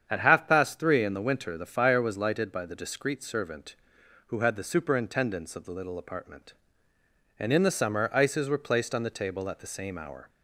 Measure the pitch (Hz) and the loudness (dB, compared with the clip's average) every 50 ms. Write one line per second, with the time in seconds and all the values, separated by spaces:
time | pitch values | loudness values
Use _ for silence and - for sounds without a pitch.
0 | _ _ 107 95 107 135 160 156 - - 156 156 139 - - - 156 160 151 127 | _ _ -4 4 6 6 6 6 6 4 4 4 4 2 -2 -2 2 4 4 4
1 | 107 101 98 98 104 131 139 127 - 90 85 80 87 - - 123 120 131 127 123 | 4 2 0 -2 0 -2 -2 -2 -4 -8 -8 -8 -10 -6 0 2 4 4 4 4
2 | 120 113 98 98 101 107 107 113 113 101 - 92 90 82 90 - 90 - - - | 2 0 -2 0 -2 0 0 -2 -4 -4 -4 -8 -8 -8 -10 -10 -8 -10 -10 -6
3 | - 139 143 - - - - 113 98 82 78 73 - - - _ _ _ _ _ | -4 -6 -6 -4 -8 -6 -4 -4 -4 -4 -8 -12 -14 -18 -20 _ _ _ _ _
4 | _ - - - _ _ 123 107 117 117 113 101 95 - - 170 160 - 139 127 | _ -20 -20 -20 _ _ -2 2 2 2 0 0 -8 0 0 0 2 2 0 0
5 | 113 98 - 131 131 117 95 87 80 - - 85 78 - 87 92 92 92 90 87 | 0 -2 -2 0 0 0 -2 -6 -8 -8 -12 -12 -10 -10 -8 -8 -8 -8 -8 -10
6 | - - 92 90 - - 78 69 _ - - _ _ _ _ _ _ _ _ _ | -8 -8 -10 -10 -10 -12 -20 -20 _ -20 -20 _ _ _ _ _ _ _ _ _
7 | _ _ _ _ _ _ _ _ 107 110 135 170 190 190 - - 120 107 107 104 | _ _ _ _ _ _ _ _ 0 2 4 4 4 2 2 2 0 0 2 0
8 | 110 110 - 131 143 139 - 156 143 139 147 139 - - 123 120 117 - - 120 | 0 2 4 4 2 4 2 -2 -2 -2 -2 -4 0 2 2 2 2 0 -4 -2
9 | 117 113 - - 104 95 90 95 95 98 85 - - - - - 95 98 92 85 | -2 -4 -4 -4 -4 -4 -4 -4 -6 -6 -6 -8 -12 -12 -10 -8 -8 -8 -8 -8
10 | 78 73 69 64 62 _ _ _ | -10 -10 -12 -14 -16 _ _ _